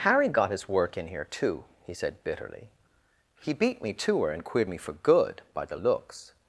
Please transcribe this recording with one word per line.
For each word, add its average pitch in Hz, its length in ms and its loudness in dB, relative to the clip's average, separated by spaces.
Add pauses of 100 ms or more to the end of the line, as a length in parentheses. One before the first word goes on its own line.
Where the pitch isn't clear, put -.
"Harry 262 280 4
got 110 200 2
his 98 180 -4
work 92 300 2
in 82 100 -6
here, 80 180 -8
too," 92 380 -4 (220)
he - 80 -10
said - 320 -6
bitterly. - 460 -8 (720)
"He 156 100 -4
beat 208 300 0
me 107 120 -2
to 175 300 0
her 78 80 0
and 82 140 -6
queered 110 240 2
me 87 100 -6
for - 140 -10
good, - 500 4 (140)
by 73 100 -4
the - 100 -8
looks." - 600 -2 (160)